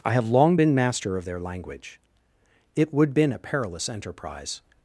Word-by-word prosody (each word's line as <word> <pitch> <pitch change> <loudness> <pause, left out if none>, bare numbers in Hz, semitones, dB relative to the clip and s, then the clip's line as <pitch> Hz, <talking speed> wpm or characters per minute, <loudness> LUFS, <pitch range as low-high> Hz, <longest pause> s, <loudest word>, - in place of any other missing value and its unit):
I 110 - 0
have 120 -3 +1
long 150 +9 +6
been 155 -2 +5
master 125 -6 0
of 95 -1 -7
their 90 -1 -8
language." 90 -1 -12 0.8
"It 155 -1 +1
would 145 -1 +3
been 150 -2 +3
a 120 - -6
perilous 105 - -4
enterprise." 110 -4 -10
125 Hz, 175 wpm, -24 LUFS, 95-150 Hz, 0.8 s, long